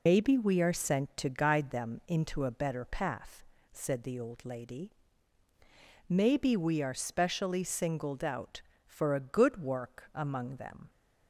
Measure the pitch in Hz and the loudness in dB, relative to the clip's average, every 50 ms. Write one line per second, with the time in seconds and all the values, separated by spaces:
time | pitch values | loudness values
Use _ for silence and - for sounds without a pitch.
0 | _ 165 180 214 214 277 269 254 214 202 190 175 170 175 175 - - - 151 135 | _ 6 6 6 6 4 4 4 4 2 4 4 4 2 0 -2 0 0 0 0
1 | 143 - _ - - 139 131 - 147 151 151 151 147 127 127 120 120 113 117 - | 0 -4 _ -4 -4 -4 0 2 4 4 4 4 2 -2 -4 -4 -4 -4 -8 -10
2 | _ - 175 160 156 - - 151 139 127 117 _ 147 139 123 123 123 - - - | _ -2 0 0 0 0 -2 -2 -2 -2 -2 _ -4 -4 -4 -6 -8 -6 -4 -2
3 | 202 170 120 98 - - - - - - _ _ _ _ - - - - 139 120 | -2 -2 -2 -6 -10 -18 -20 -20 -20 -20 _ _ _ _ -16 -10 -4 -4 -4 -2
4 | 120 135 123 123 117 113 120 - - 123 123 117 117 113 123 135 180 214 _ _ | -4 -8 -6 -6 -8 -8 -10 -12 -10 -10 -10 -10 -10 -10 -10 -10 -10 -12 _ _
5 | _ _ _ _ _ _ _ _ _ _ _ _ - - - - - - - - | _ _ _ _ _ _ _ _ _ _ _ _ -20 -20 -20 -20 -20 -20 -20 -20
6 | _ - 175 185 202 240 285 285 - 262 240 196 160 165 165 151 139 131 127 - | _ 0 2 4 4 4 4 4 4 2 2 2 2 0 0 0 0 -2 -4 -6
7 | - - - - 175 180 - - 202 185 180 185 185 - - - 180 165 160 151 | -8 -4 0 0 0 0 0 -4 -4 -2 -2 -4 -4 -4 -4 -2 -2 -2 -2 -2
8 | 151 143 139 131 170 151 131 123 - - - - - - _ _ _ _ - - | -4 -6 -6 -4 -4 -4 -4 -6 -8 -10 -14 -20 -20 -20 _ _ _ _ -4 -2
9 | 160 147 143 139 135 131 - 202 240 285 - 202 156 131 131 127 123 - _ - | 2 2 2 0 -2 -2 4 6 6 6 4 -2 -6 -4 -4 -4 -6 -10 _ -20
10 | - - - - 156 143 135 127 120 127 135 127 - - - - - - _ _ | -20 -12 -6 -4 -4 -2 -2 -4 -4 -6 -8 -10 -12 -12 -12 -16 -20 -20 _ _
11 | _ _ _ _ _ | _ _ _ _ _